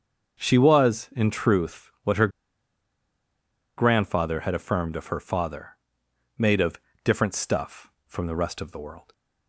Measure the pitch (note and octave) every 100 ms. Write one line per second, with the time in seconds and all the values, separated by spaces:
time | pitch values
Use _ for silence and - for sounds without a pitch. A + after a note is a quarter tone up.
0 | _ _ _ _ - B2 C#3+ D3+ B2+ A2
1 | - - G#2+ - - G2 D#2+ - _ _
2 | - G2 G#2+ _ _ _ _ _ _ _
3 | _ _ _ _ _ _ _ - A#2+ A2+
4 | G2 F2 E2 D#2+ F#2+ F2 - F#2+ E2 D#2+
5 | - D2+ - F#2 E2 C#2+ - _ _ _
6 | _ _ _ - A2 G2+ E2+ - _ _
7 | - G#2+ G2+ - - F2 D2 - - _
8 | _ - F2 E2 E2+ - D#2+ D#2 D2 D#2+
9 | _ _ _ _